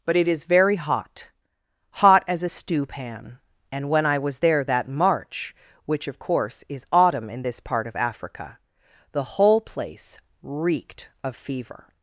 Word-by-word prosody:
But 170 - 0
it 175 -1 +4
is 165 -2 0
very 185 +3 +5
hot - - -5 0.6
hot 190 -2 +8
as 180 -1 -1
a 175 - -1
stew 165 -4 0
pan 120 -3 -12 0.3
and 140 +1 -6
when 155 0 +3
I 145 -1 +2
was 140 -1 -3
there 155 -2 +3
that 125 -2 -1
March, 170 +7 -1 0.3
which, 150 -1 -3
of 140 - -8
course, 175 - -2
is 140 -3 -6
autumn 175 -11 +4
in 125 +3 -10
this 125 -2 -2
part 115 -3 -3
of 115 - -11
Africa, 120 -2 -6 0.5
the 140 -2 -2
whole 210 - +4
place - - -5 0.2
reeked 160 +4 -5
of 130 -2 -6
fever. 130 -4 -10
145 Hz, 165 wpm, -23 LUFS, 130-175 Hz, 0.6 s, hot